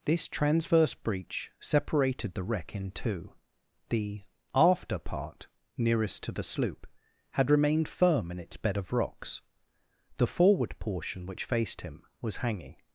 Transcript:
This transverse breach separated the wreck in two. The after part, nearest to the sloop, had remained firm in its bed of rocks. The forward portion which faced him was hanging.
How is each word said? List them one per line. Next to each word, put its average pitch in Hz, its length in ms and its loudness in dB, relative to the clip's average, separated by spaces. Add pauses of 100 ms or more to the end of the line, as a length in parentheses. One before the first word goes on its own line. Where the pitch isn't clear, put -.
This 165 220 2
transverse 160 680 2
breach - 640 -6
separated 135 720 0
the 95 100 -4
wreck 98 320 -4
in 98 160 -6
two. 92 440 -4 (540)
The 104 340 -2 (300)
after 151 440 2
part, - 500 -6 (280)
nearest 117 480 0
to 110 80 -4
the 107 120 -4
sloop, - 420 -2 (460)
had 135 200 2
remained 147 380 4
firm 135 420 2
in 87 100 -6
its - 180 -6
bed 101 200 0
of 92 140 -4
rocks. - 500 -4 (760)
The 120 100 4
forward 175 520 4
portion 90 460 -4
which - 200 -8
faced 117 360 0
him 76 240 -12 (160)
was 113 160 -2
hanging. 98 380 -4 (180)